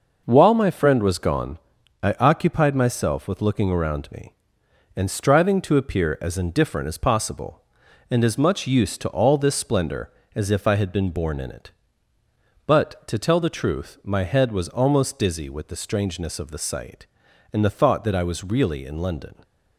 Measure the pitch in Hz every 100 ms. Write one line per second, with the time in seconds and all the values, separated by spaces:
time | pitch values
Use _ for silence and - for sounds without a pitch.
0 | _ _ - 123 185 226 202 - 147 131
1 | 101 90 87 69 62 78 _ _ _ _
2 | 98 - 127 165 170 - 147 135 123 -
3 | 82 69 - 92 104 - 98 87 80 73
4 | - - - _ _ _ _ _ _ -
5 | 98 - - 147 180 196 - 147 - 101
6 | 80 - 82 90 87 110 156 78 69 -
7 | 135 110 - - - - _ _ _ _
8 | _ 123 117 107 156 - - 131 95 -
9 | - 82 117 147 143 - - 110 78 64
10 | 57 _ _ 117 98 104 - 104 98 101
11 | 95 85 80 71 65 - - _ _ _
12 | _ _ _ _ _ _ - 151 - -
13 | - 110 - 170 165 - 104 71 - -
14 | - 98 92 135 127 101 87 117 135 143
15 | 131 - 98 82 69 71 - 87 - 104
16 | 101 85 80 - 73 76 - 67 60 -
17 | - _ _ _ _ 107 104 - 143 85
18 | 110 92 87 85 95 123 107 71 67 76
19 | 90 78 - - _ _ _